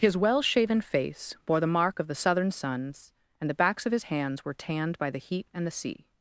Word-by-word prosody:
His 205 -4 +6
well 220 +9 +4
shaven 225 -5 +4
face 140 -6 -3
bore 160 0 +3
the 165 - +2
mark 170 +3 +2
of 170 - -2
the 145 - -4
southern 180 +5 +3
suns, 135 -3 -6 0.3
and 150 - -2
the 150 - -2
backs 180 - +3
of - - 0
his 235 -2 +1
hands 140 -2 -2
were 145 - -4
tanned 160 +3 -4
by 145 - -1
the 135 - -5
heat 180 +7 -6
and 175 -1 -3
the 165 - -4
sea. - - -6
170 Hz, 240 wpm, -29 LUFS, 145-195 Hz, 0.3 s, His